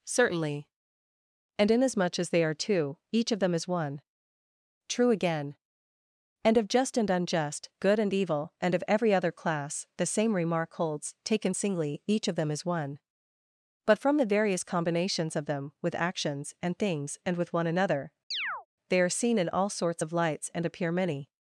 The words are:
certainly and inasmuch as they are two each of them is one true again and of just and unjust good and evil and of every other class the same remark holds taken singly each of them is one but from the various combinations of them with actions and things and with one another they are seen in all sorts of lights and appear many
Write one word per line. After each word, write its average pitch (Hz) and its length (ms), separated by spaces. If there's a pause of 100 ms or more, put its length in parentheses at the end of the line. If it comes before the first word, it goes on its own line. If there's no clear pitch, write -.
certainly 160 600 (880)
and 208 140
inasmuch 226 460
as 180 120
they 170 140
are 156 120
two 156 420 (140)
each 226 200
of 214 80
them 185 140
is 165 140
one 151 340 (880)
true 247 220
again 160 440 (880)
and 226 140
of 220 100
just 254 300
and 214 120
unjust 175 600 (100)
good 202 200
and 202 140
evil 170 460
and 180 140
of 175 140
every 214 260
other 180 180
class 151 540 (120)
the 175 100
same 220 260
remark 165 400
holds 156 400 (100)
taken 208 300
singly 165 560
each 214 220
of 170 60
them 156 140
is 151 140
one 151 340 (880)
but 214 100
from 285 200
the 233 140
various 202 320
combinations 170 720
of 151 120
them 143 340
with 170 140
actions 151 680
and 175 160
things 151 480
and 180 120
with 170 160
one 165 120
another 165 480 (760)
they 185 100
are 180 100
seen 233 300
in 170 120
all 190 180
sorts 170 340
of 160 140
lights 165 400
and 170 100
appear 165 260
many 170 380 (240)